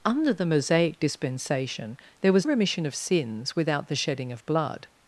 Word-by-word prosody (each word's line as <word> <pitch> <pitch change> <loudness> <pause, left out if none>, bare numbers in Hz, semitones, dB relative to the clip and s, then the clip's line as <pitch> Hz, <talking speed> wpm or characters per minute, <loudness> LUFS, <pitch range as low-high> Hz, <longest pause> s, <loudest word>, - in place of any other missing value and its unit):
Under 260 +6 +3
the 185 -4 -2
Mosaic 165 +2 +3
dispensation 130 -5 -3 0.3
there 190 0 +6
was 195 +9 +4
remission 205 - +1
of 140 - -4
sins 125 - -1
without 160 -4 0
the 150 - -3
shedding 130 -2 -2
of 115 -2 -15
blood. 155 -1 -2
155 Hz, 165 wpm, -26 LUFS, 130-180 Hz, 0.3 s, there